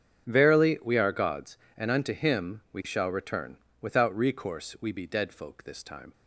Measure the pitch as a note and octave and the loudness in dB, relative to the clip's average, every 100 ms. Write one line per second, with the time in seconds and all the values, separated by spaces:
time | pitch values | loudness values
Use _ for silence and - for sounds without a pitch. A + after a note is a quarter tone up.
0 | _ _ - A#2+ D3 D#3 D#3+ D#3 A#2 A#2+ | _ _ 2 6 8 8 4 2 0 2
1 | G2+ - F#2 C#2+ C2 - _ - A2 C3 | 2 2 -2 -2 -12 -20 _ -8 -2 -2
2 | C3+ G#2 D#3 A#2 F2 G#2 _ - - - | -2 -2 0 0 -4 -10 _ -12 -6 -2
3 | F#2 F#2+ - F#2+ C2 C2 _ _ G#2+ B2+ | -2 -4 -6 -8 -8 -16 _ _ -2 2
4 | A#2+ G2+ C3 C3 G2+ D#2+ - - A2 G2 | 2 2 -2 -2 -8 -8 -12 -8 -8 -6
5 | F2 G#2 G2+ - D2+ - - D2+ - D2 | -4 -4 -4 -8 -16 -14 -16 -16 -16 -16
6 | C2 _ | -18 _